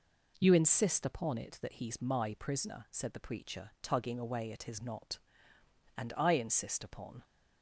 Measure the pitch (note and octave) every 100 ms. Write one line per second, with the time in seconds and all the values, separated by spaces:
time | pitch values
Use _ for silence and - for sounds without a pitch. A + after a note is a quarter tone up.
0 | _ _ _ - F#3 F3 D#3+ - G#3 -
1 | - - E3 A#2 - - A#2+ - A#2 -
2 | B2 C3 A2 G#2+ - C#3 G#3 - - -
3 | B2 - - A2 - F#2+ G2 _ - C3
4 | A#2+ B2 A#2 B2 A2+ G#2+ - G#2+ A#2 G#2+
5 | - - _ _ - - _ _ _ -
6 | A#2+ B2 E3 D#3 A2+ - - - - -
7 | - B2+ - _ _ _